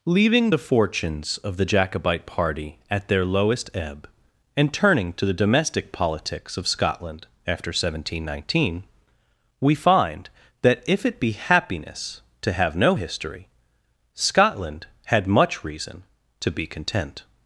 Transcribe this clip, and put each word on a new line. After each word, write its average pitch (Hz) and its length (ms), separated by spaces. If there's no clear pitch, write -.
Leaving 220 420
the 180 120
fortunes 85 800
of 95 180
the 95 80
Jacobite 92 600
party 78 540
at 101 200
their 95 160
lowest 101 500
ebb, 76 340
and 147 180
turning 120 400
to - 120
the 98 80
domestic 107 580
politics 80 680
of 92 120
Scotland, 82 580
after 85 240
seventeen 80 520
nineteen, 87 600
we 147 160
find 107 540
that 123 260
if 190 180
it 240 140
be 113 140
happiness - 880
to 98 120
have 85 240
no 156 180
history, 90 560
Scotland 98 720
had 101 200
much 120 380
reason 78 380
to - 100
be 80 160
content. 78 580